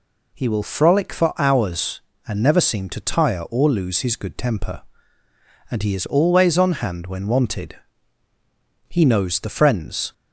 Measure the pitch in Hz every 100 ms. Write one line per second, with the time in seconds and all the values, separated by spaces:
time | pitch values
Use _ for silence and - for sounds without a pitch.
0 | _ _ _ - 127 107 101 - 160 196
1 | - - 160 - 143 135 101 85 - -
2 | _ _ - 101 123 170 - 104 95 -
3 | - - 147 90 82 120 151 110 92 92
4 | 123 - 95 - 123 110 - - - _
5 | _ _ _ _ _ _ - 117 101 95
6 | - 139 170 180 185 151 185 156 104 87
7 | 90 95 101 123 123 - 82 - _ _
8 | _ _ _ _ _ _ _ _ _ 170
9 | 147 110 92 - - - 151 101 73 -
10 | - _ _